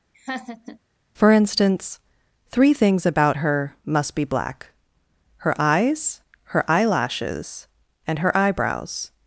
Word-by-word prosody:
For 215 0 +7
instance, 205 -3 +2 0.5
three 275 +4 +5
things 195 - +2
about 150 -4 +3
her 145 -2 -2
must 150 -1 -2
be 150 - -1
black, - - -6 0.6
her - - -1
eyes, 235 - +1 0.2
her - - -1
eyelashes, - - -1 0.4
and 160 -1 -3
her 185 +2 0
eyebrows. 195 -1 -1
185 Hz, 105 wpm, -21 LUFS, 150-215 Hz, 0.6 s, For